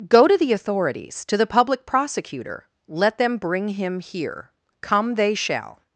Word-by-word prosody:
"Go 235 - +9
to 400 +2 +6
the 325 -9 0
authorities, 200 -2 -4
to 210 - 0
the 225 - +4
Public 245 +4 +2
Prosecutor, 275 +2 -4 0.2
let 205 +8 0
them 240 -1 +1
bring 185 +3 -3
him 185 -2 -5
here; 465 - -9 0.3
come 215 +3 0
they 210 -1 +2
shall!" - - -4
215 Hz, 160 wpm, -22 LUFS, 200-250 Hz, 0.3 s, Go